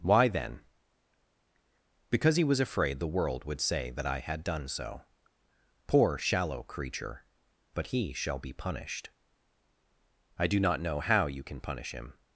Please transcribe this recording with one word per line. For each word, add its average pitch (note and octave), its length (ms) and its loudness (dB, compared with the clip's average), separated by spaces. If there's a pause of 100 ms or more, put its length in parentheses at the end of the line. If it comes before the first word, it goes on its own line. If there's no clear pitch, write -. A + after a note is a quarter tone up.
"Why G#2 260 6
then?" C#2+ 340 -4 (1500)
"Because D3+ 260 4
he E3 80 4
was C#3 160 4
afraid D2+ 400 0
the D#2+ 80 0
world D#2 380 0
would D2 160 -4
say C2 300 -2
that C2+ 140 -6
I C2+ 140 -2
had D#2 240 -6
done D2+ 240 -4
so. - 360 -8 (840)
Poor G2+ 300 6
shallow D#2 460 -2
creature! B1 640 -8 (480)
But E2 140 -4
he A2 240 -2
shall C2+ 280 -4
be C2+ 140 -8
punished." - 560 -6 (1300)
"I F2 100 2
do G2 120 4
not F2 220 2
know D#2+ 180 -2
how G2+ 280 2
you C2+ 160 -6
can C#2 180 -10
punish B1 300 -8
him." A#1 220 -12 (220)